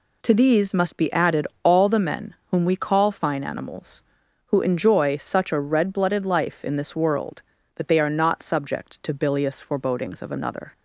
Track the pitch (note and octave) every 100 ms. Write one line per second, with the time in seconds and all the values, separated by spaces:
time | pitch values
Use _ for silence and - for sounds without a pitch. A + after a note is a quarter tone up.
0 | _ _ - G#3+ C4 A3+ G3+ F3+ F3 -
1 | D#3+ - F3 D#3 - _ E3 F3+ G3+ A3
2 | E3+ - - - _ F3+ F3 F#3 - G3
3 | G#3 G3+ D3+ C#3 C#3 - - E2 - -
4 | _ _ _ _ _ G3 - F3 G#3+ G3
5 | C#3+ D3 - F#3+ F#3+ D3+ C#3+ D#3 F#3+ F#3+
6 | F#3+ G3+ F#3+ F3 C#3 - - C#3+ D3 D#3+
7 | D#3+ C#3+ C2 - _ _ _ - D#3+ D#3+
8 | D3+ D3+ D#3+ - - D#3+ C#3+ C3 - -
9 | - C#3+ D3 C#3+ C#3 - - C#3 C3 B2
10 | B2 - - C#3 A#2+ - - _